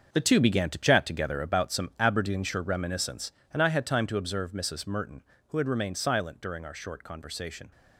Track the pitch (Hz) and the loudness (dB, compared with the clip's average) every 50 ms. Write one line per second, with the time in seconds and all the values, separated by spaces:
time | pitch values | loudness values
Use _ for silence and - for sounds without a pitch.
0 | _ _ _ 156 139 - 254 196 123 113 95 98 90 82 - - - - 139 104 | _ _ _ 0 4 6 6 8 8 6 6 4 0 0 -2 0 6 6 6 6
1 | - - 85 80 78 69 71 69 76 87 98 92 90 - - - 92 - _ - | 6 2 -2 -2 -2 -2 -2 -4 -2 0 2 0 0 0 -2 -4 -4 -6 _ 2
2 | 113 117 104 110 98 98 98 95 95 - - 95 85 92 92 90 87 85 90 90 | 2 4 4 4 0 0 -2 -2 -2 -2 -4 -4 -2 -2 -2 -2 -2 -2 -2 -4
3 | - - 64 - - - _ _ _ _ - 147 160 160 160 147 123 - 139 120 | -4 -6 -6 -10 -12 -12 _ _ _ _ 0 0 2 2 2 0 0 2 0 0
4 | 113 101 110 101 92 87 98 98 92 87 95 95 90 - 78 73 - 101 101 104 | 0 2 0 -2 -2 -2 -2 -2 -4 -4 -4 -4 -4 -4 -6 -6 -6 -4 -4 -4
5 | 101 - - - _ _ _ _ _ _ - 156 147 131 127 117 104 95 90 - | -4 -6 -10 -18 _ _ _ _ _ _ -2 -2 0 0 0 0 0 -2 -4 -2
6 | - 143 127 110 92 82 73 - - 95 87 82 82 76 71 - - 98 82 - | 0 2 2 2 0 -2 -10 -8 -8 -6 -6 -6 -8 -10 -12 -10 -10 -10 -10 -10
7 | - - 85 80 71 76 - - 90 82 - - - 104 _ - _ _ _ | -10 -12 -12 -10 -10 -12 -10 -8 -8 -8 -8 -12 -16 -18 _ -20 _ _ _